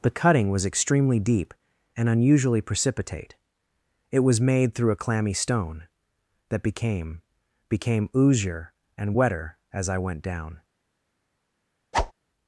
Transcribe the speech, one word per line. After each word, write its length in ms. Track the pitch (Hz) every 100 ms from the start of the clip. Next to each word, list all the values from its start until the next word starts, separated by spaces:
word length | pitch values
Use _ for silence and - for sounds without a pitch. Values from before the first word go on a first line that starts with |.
The 80 | 120
cutting 380 | - 175 151 98
was 160 | 98
extremely 540 | 95 - - 139 135 117
deep, 340 | 101 113 80 - _ _ _ -
and 100 | 117
unusually 540 | 117 127 147 131 113
precipitate. 760 | - 101 135 117 98 76 - - _ _ _ _ _ _ _
It 80 | 135
was 200 | 131 113
made 360 | 127 131 127
through 160 | - 120
a 60 | 104
clammy 360 | - 110 107
stone, 540 | 95 - 120 82 78 80 _ _ _ _ _ _
that 100 | 107
became 640 | 110 - 117 98 80 82 _ _ _ _ _
became 420 | 107 - 113 107
oozier 580 | 131 139 127 98 82 82 _ _ -
and 200 | 104
wetter 420 | 104 127 85 80 - _
as 160 | 95 92
I 100 | 95
went 240 | 92 80
down. 380 | 92 87 78 78 _ _ _ _ _ _ _ _ _ _ _ _ _ - - _ _ _